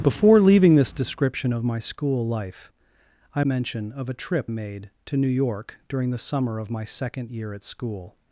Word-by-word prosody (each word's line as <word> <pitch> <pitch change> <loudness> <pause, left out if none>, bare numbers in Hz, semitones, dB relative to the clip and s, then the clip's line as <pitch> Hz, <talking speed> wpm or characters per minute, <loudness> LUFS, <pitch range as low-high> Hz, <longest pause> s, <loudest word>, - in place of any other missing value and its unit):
Before 210 +9 +7
leaving 190 -3 +8
this 135 -8 +5
description 130 -1 -2
of 115 -1 -4
my 120 -1 -1
school 130 +1 -3
life, 110 -5 -7 0.6
I 145 - +2
mention 120 -5 -3
of 130 -2 -8
a 130 - -4
trip 140 -3 -4
made 105 -3 -8
to 140 - -5
New 135 -1 +2
York 125 -5 -3
during 130 -2 -2
the 125 - -4
summer 125 -4 -3
of 110 - -8
my 115 -1 -6
second 125 +1 -7
year 110 -3 -8
at 100 -1 -13
school. 105 -8 -9
125 Hz, 190 wpm, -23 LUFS, 110-135 Hz, 0.6 s, leaving